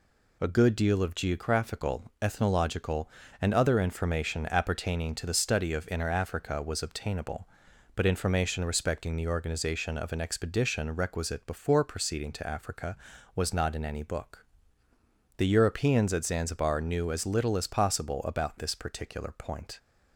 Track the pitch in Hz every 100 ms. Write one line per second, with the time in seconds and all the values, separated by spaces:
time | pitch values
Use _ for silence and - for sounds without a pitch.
0 | _ _ _ _ 87 87 120 107 104 101
1 | 90 - 95 85 - 113 113 - 71 62
2 | - _ 104 - 104 92 82 85 - 78
3 | 82 - - - 98 101 135 117 90 -
4 | 87 80 78 82 78 90 85 87 98 87
5 | 80 78 85 82 - 110 87 78 - 85
6 | 82 87 92 80 - 73 73 78 78 -
7 | 107 92 78 - - - - - - -
8 | 95 90 98 92 90 - 85 85 90 82
9 | 82 82 82 85 80 80 80 80 - 80
10 | 80 82 82 - 85 104 131 - 78 80
11 | 90 85 80 76 - 73 - 147 147 -
12 | - 78 73 - - 76 - - 85 95
13 | - - - - 90 90 80 78 76 73
14 | 76 82 - - _ _ _ _ _ _
15 | _ _ _ - 95 107 110 - 143 127
16 | 104 90 - 85 82 82 78 76 80 87
17 | 85 80 98 107 117 101 - - 101 -
18 | 76 69 82 82 78 - 78 - - -
19 | - - - - - 76 - - _ _
20 | _